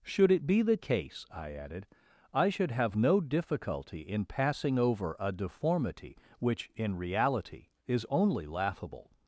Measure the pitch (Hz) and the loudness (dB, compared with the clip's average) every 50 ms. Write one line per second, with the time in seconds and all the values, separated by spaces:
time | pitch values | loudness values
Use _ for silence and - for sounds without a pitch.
0 | - - - - 196 180 190 170 147 139 190 220 226 220 226 - - - 131 98 | -12 -6 4 4 6 6 6 4 4 2 2 4 4 4 2 0 2 0 0 0
1 | 78 85 - - - _ - 85 78 76 73 71 71 71 82 92 101 _ - _ | 0 -6 -12 -16 -16 _ -10 -10 -8 -8 -8 -8 -8 -8 -8 -10 -10 _ -20 _
2 | _ _ _ _ _ _ - 135 165 202 185 - 185 151 117 127 120 110 98 107 | _ _ _ _ _ _ 0 2 2 2 2 0 -2 -2 0 0 0 0 2 2
3 | 113 139 185 202 170 131 143 165 170 - 160 123 - - 78 71 76 - - 78 | 4 4 4 4 2 0 -2 -2 0 -2 -4 -4 -2 -4 -4 -4 -6 -8 -10 -10
4 | 73 82 98 107 98 - - - 135 143 139 - - 143 131 127 123 123 117 101 | -8 -4 -2 -4 -4 -2 -2 0 0 0 0 -2 -2 0 2 4 4 2 2 0
5 | 95 92 - - 101 101 98 90 101 90 - - - 160 175 175 131 90 - - | -2 -6 -4 -2 -4 -4 -2 -2 -6 -6 -4 -2 0 0 2 2 0 -2 -4 -6
6 | - 64 - - _ - - _ 123 120 117 - - - _ - 110 104 95 87 | -14 -16 -16 -18 _ -20 -10 _ 0 0 0 0 -6 -12 _ -4 -2 -2 -2 -2
7 | 90 87 92 104 120 139 135 107 - - - 60 - _ _ _ _ - 123 120 | -2 -2 0 2 2 2 0 -2 -4 -8 -16 -18 -18 _ _ _ _ -2 -2 -2
8 | 110 - 139 160 202 208 156 98 78 76 78 90 95 98 92 - - 78 - - | 0 0 0 2 2 2 2 0 -4 -4 -4 -2 -2 -2 -2 -6 -10 -10 -10 -14
9 | - _ _ _ _ | -16 _ _ _ _